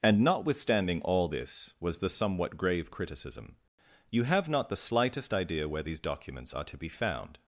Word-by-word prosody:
"And 110 -1 +8
notwithstanding 120 - +3
all 90 -1 +3
this," 80 - -4
was 85 0 -3
the 95 - 0
somewhat 90 -3 +2
grave 90 -3 0
criticism, - - -7 0.5
"you 120 +1 +2
have 185 +6 +3
not 145 -3 +1
the 100 - -2
slightest 125 +5 +2
idea 80 -5 0
where 75 +1 -4
these 80 0 -6
documents 65 -4 -7
are - - -4
to - - -10
be 80 - -7
found?" - - -4
95 Hz, 175 wpm, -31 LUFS, 85-120 Hz, 0.5 s, And